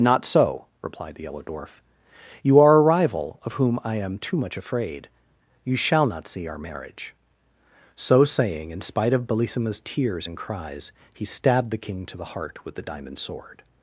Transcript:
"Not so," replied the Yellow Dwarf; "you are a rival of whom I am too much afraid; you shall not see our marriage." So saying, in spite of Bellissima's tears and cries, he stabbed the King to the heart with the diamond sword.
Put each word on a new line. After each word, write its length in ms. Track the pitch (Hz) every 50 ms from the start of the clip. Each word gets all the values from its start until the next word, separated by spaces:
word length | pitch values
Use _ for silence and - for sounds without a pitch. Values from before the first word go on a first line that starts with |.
"Not 240 | 120 123 127 131 -
so," 400 | - - 165 127 78 67 - - _ _ _
replied 320 | - - - - 82 76 71
the 100 | 76 78
Yellow 200 | 73 69 73 -
Dwarf; 400 | - 80 76 71 - - _ _ _ _ _ _ _ _ - - - - -
"you 160 | - 135 135
are 200 | 143 147 147 156
a 40 | 156
rival 580 | 151 156 165 175 180 123 104 80 73 73 - _ -
of 180 | 120 - -
whom 180 | 131 123 117 - -
I 140 | 113 110
am 200 | 107 98 95 95
too 180 | 101 - - -
much 220 | 165 117 90 -
afraid; 520 | - - - 131 120 113 85 73 71 - _ _ _ _ _ _ _ _ _ _ _ _
you 120 | 131 131
shall 320 | 123 - - 160 156 151
not 200 | 117 87 80 76
see 200 | - - 95 85
our 100 | 80 78
marriage." 580 | 76 78 82 76 69 67 - _ - - - _ _ _ _ _ _ _ _ _ _ _ _ _ _ _ _ _
So 300 | - - - 131 127 143
saying, 460 | 139 - - 123 101 82 76 78 80
in 100 | 82 92
spite 320 | - - - 104 107 120 131
of 140 | 127 123
Bellissima's 520 | 113 117 110 120 117 - 127 117 113 104 -
tears 480 | _ - - 156 131 117 92 82 82
and 120 | 85 82
cries, 560 | - - - 107 92 80 76 71 73 78 - _ _ _ _ _
he 120 | - 107
stabbed 460 | - - - - 139 123 127 123 113
the 60 | 110
King 280 | 107 - - 98 92 92
to 120 | - -
the 140 | 87 85 -
heart 340 | - 92 80 73 - - _
with 100 | 80 78
the 140 | - 76 -
diamond 300 | 76 73 69 67 69 -
sword. 440 | - - 85 - - - - - _ _ _ _